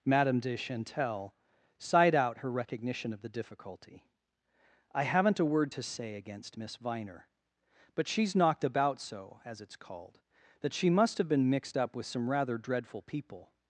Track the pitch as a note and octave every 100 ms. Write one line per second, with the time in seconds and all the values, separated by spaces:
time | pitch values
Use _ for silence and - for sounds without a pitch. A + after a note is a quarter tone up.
0 | - C3+ C3+ B2+ B2 A#2+ - A#2+ A2+ -
1 | B2+ G#2 G2 _ _ _ _ _ - E3+
2 | E3+ D3+ B2 A#2 C3+ B2 A#2+ A#2 B2 B2
3 | A#2 G#2+ A2 A#2 - G#2+ G2+ F#2 - -
4 | _ _ _ _ _ _ _ _ _ C#3+
5 | C#3 F3+ G#3 G3 D#3+ D3+ D3 - A#2+ -
6 | A2+ G#2 G2 G#2 - - A2 - A#2 A#2
7 | G#2 F2 _ _ _ _ _ _ _ -
8 | D#3 - G#3+ F#3+ E3 D3+ C#3 C3+ C#3+ C3
9 | - G#2 F#2+ - B2 A2 G2+ - - F2+
10 | F2 _ _ _ _ _ C#3+ - F3+ F3
11 | A3+ - E3 D3 C3 C#3 - C#3 A#2+ B2
12 | A2 B2+ A#2+ C#3+ C3 A#2 A2 B2 A#2+ G#2+
13 | - D3 - F#2+ - _